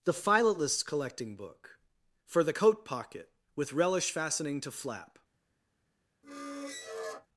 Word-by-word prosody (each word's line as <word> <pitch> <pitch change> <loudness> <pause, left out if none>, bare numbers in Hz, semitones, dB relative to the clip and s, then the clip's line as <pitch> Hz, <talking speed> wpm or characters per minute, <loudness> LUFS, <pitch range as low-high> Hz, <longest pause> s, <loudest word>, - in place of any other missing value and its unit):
THE 175 - +2
PHILATELIST'S 205 - +4
COLLECTING 125 -6 -5
BOOK. 100 0 -17 0.5
FOR 170 - +3
THE 160 -1 0
COAT 215 +4 +4
POCKET. 125 -3 -10 0.2
With 145 -1 -3
Relish 180 +3 +2
Fastening 155 -3 -2
to - - -7
Flap. - - -10
160 Hz, 105 wpm, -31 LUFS, 140-185 Hz, 0.5 s, PHILATELIST'S